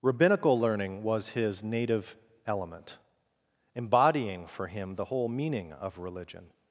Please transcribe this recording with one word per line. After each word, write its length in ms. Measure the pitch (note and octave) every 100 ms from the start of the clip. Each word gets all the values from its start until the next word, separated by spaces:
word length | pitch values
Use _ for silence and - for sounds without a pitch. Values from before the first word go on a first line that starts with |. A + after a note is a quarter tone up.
Rabbinical 560 | B2+ A#2+ F3 G3 E3 B2
learning 440 | A2+ G#2 G2 F#2+
was 260 | A2 A2 G2+
his 340 | B2 A2 F#2+
native 540 | A2 A#2 A#2 A2 F#2+ - _ _ -
element, 500 | G2+ F2 E2+ - - _ _ _ _ _ _ _
embodying 720 | B2 A#2 A#2+ D3 D3+ A2 F#2 E2
for 180 | -
him 300 | F#2 G#2 F#2+
the 100 | F#2+
whole 240 | G2 C3 A#2
meaning 440 | B2 D#3 B2 E2
of 260 | C#2+ F#2+ F2+
religion. 520 | F2+ F2+ F2 F2+ E2+ _ _